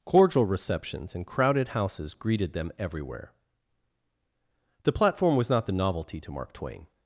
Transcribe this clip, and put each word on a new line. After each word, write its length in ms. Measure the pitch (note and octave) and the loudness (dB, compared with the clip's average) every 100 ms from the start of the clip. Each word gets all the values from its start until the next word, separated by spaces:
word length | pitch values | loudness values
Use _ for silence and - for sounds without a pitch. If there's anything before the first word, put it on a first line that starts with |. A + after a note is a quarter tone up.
Cordial 400 | - F3+ F#3+ C3+ | 6 6 6 4
receptions 680 | G#2 F#2+ - E2+ - - D2+ | 2 0 -2 -4 -4 -10 -8
and 120 | F2 F2 | -8 -6
crowded 420 | - C3 C#3 B2+ | 0 2 2 0
houses 440 | A#2 G2 - D2+ | -2 -2 -4 -10
greeted 400 | - A2 G#2+ F2+ | -6 -2 0 0
them 180 | E2+ D#2+ - | -4 -8 -6
everywhere. 540 | F#2 D#2+ C2+ A#1+ - _ _ _ _ _ _ _ _ _ _ _ _ _ _ _ | -6 -6 -8 -10 -14 _ _ _ _ _ _ _ _ _ _ _ _ _ _ _
The 80 | - | -2
platform 460 | - G#3 - F3+ C#3 | 2 0 4 2 4
was 140 | A#2+ | 2
not 180 | A#2+ - | 0 0
the 60 | |
novelty 480 | F#2+ F#2+ E2+ D#2+ D#2+ | 0 0 -2 -6 -10
to 120 | D#2 | -10
Mark 220 | C#2 B1+ | -10 -10
Twain. 340 | - C#2 G1+ - _ | -10 -10 -10 -18 _